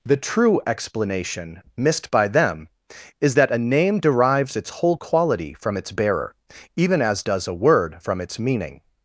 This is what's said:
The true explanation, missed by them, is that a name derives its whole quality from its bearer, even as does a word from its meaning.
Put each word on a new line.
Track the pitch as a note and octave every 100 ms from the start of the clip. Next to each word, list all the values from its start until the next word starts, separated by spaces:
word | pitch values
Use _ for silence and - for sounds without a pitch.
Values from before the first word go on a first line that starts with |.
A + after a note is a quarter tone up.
The | - C#3
true | - - A#3 F3+
explanation, | - A2+ - A2+ G2+ F#2+ F2 - E2 F2+ - -
missed | C#3 D#3+ -
by | A#2 G#2
them, | B2+ C3 D#2+ D#2 _ _ - - _
is | D3
that | B2 C3+
a | A#2+
name | A#2+ C#3 F#3 G#3
derives | D#3 A#2+ B2+ C#3 C3+ A2
its | -
whole | - E3+ E3+
quality | - D#3+ E3+ G#2 D2+
from | - A2 G2
its | -
bearer, | G2 G#2 F2 A1+ _ _ - - -
even | F3+ F3+
as | A2+ G2+
does | - F#2+ F#2
a | E2+
word | B2+ C#3 E2 -
from | - F#2
its | F2 -
meaning. | A#2+ B2 D2+ C#2 _ _